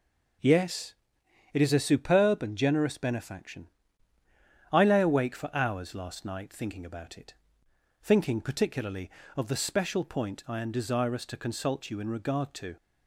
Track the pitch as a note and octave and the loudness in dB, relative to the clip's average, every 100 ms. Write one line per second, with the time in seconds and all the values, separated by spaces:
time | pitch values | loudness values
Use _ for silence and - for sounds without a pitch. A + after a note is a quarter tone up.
0 | _ _ _ _ B2+ E3 F3+ - - _ | _ _ _ _ 4 4 4 -8 -12 _
1 | _ _ _ _ _ D3 C#3+ C#3+ - C#3+ | _ _ _ _ _ 2 4 4 4 2
2 | - F#3 G#3 G#3 A2+ G#2 C#3 D3+ D3 - | 6 6 6 2 -4 0 2 2 0 -2
3 | B2+ A#2+ - F#2+ - G2+ E2 _ _ _ | -4 -4 -8 -14 -14 -16 -18 _ _ _
4 | _ _ _ _ _ _ _ D#3+ G#3 G3+ | _ _ _ _ _ _ _ 6 6 6
5 | F3+ C#3+ B2+ - D3 C#3+ B2 F#2+ F2+ G2 | 6 4 2 -4 -6 -2 -2 -2 -8 -10
6 | F#2 - G2+ F#2+ G2+ - A2 F#2+ F2 E2+ | -10 -10 -8 -8 -10 -8 -8 -8 -12 -12
7 | E2 - - _ _ _ _ _ _ _ | -14 -18 -20 _ _ _ _ _ _ _
8 | - G#3 D3+ A2 - - G#3 - G#2+ F#2+ | 2 2 2 -4 -4 -2 -2 -2 -6 -8
9 | F2+ - - - A2 C3 - G3+ F3+ F#3+ | -10 -16 -10 -8 -4 -4 -2 -2 -2 -4
10 | D#3 C#3+ G#2 G2 - A2+ A2+ A#2+ G#2+ A#2+ | -4 -4 -6 -8 -8 -6 -4 -6 -2 -2
11 | A#2+ A#2+ - - A#2+ A2+ C#3 C3+ - G#2 | -2 -4 -8 -8 -8 -4 -4 -4 -8 -8
12 | G#2+ A2+ C#3 C#3 C#3 - F#2+ E2 _ _ | -6 -4 -4 -4 -4 -8 -12 -12 _ _